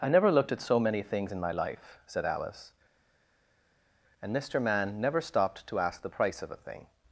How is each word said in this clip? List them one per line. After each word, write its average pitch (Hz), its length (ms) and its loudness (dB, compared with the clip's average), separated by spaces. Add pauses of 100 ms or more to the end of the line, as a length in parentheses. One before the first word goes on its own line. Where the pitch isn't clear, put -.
"I 135 60 0
never 185 220 6
looked 139 200 4
at 120 100 -4
so 120 180 2
many 107 240 2
things 98 280 -4
in 92 120 -6
my 87 100 -2
life," 85 560 -6
said - 180 -4
Alice. 78 480 -6 (1500)
"And 101 120 -6
Mister 139 260 -2
Mann 104 400 0
never 143 220 0
stopped - 480 0
to 107 100 -2
ask 87 240 -2
the 95 60 -8
price - 340 -2
of 80 100 -8
a - 60 -10
thing." - 300 -14 (240)